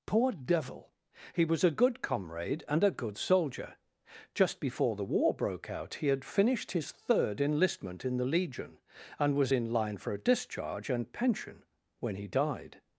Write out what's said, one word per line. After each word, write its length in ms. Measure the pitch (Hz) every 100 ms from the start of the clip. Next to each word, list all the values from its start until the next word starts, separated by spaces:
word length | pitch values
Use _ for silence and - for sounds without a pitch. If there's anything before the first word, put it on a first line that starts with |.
Poor 260 | - 214 254
devil! 600 | 180 127 165 131 - - _ _ - -
He 120 | -
was 180 | 160 160
a 80 | 175
good 300 | 139 254 233
comrade 640 | - 123 87 82 87 160 -
and 160 | 151
a 80 | 196
good 260 | 139 113 104
soldier. 600 | - 185 151 - - - _ _ _ - -
Just 240 | - 190 -
before 360 | 139 - 131
the 100 | 101
war 280 | 101 170 320
broke 360 | 127 110 92 -
out 260 | 87 80
he 120 | - 147
had 180 | 135
finished 460 | - - 214 262 -
his 200 | 170 -
third 480 | - - 214 117 104
enlistment 640 | 143 151 180 - 92 90
in 140 | 131 123
the 80 |
Legion, 540 | 127 165 175 117 78 - _ - - -
and 160 | 147
was 180 | 143 131
in 200 | 131 117
line 260 | 117 107 104
for 140 | 120
a 100 | 104
discharge 680 | - 247 - - 78 95 -
and 220 | 123 117
pension 520 | - 254 - - - _ _ _ _
when 160 | 117 98
he 100 | 101
died. 540 | 127 151 101 71 - _